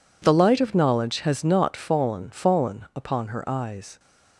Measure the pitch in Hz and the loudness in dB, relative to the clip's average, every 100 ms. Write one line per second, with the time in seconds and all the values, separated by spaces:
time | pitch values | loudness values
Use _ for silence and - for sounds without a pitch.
0 | _ _ 165 156 190 254 247 190 143 120 | _ _ 2 6 4 4 2 2 2 2
1 | 117 - 160 139 160 190 170 - - 156 | 0 -2 -2 -2 0 2 0 -4 -2 0
2 | 127 101 95 - 185 180 120 104 104 - | 0 -4 -10 0 2 2 0 -4 -14 -14
3 | - 127 110 113 - 131 120 101 92 - | -6 -4 -4 -8 -6 -6 -6 -10 -14 -20
4 | _ _ _ | _ _ _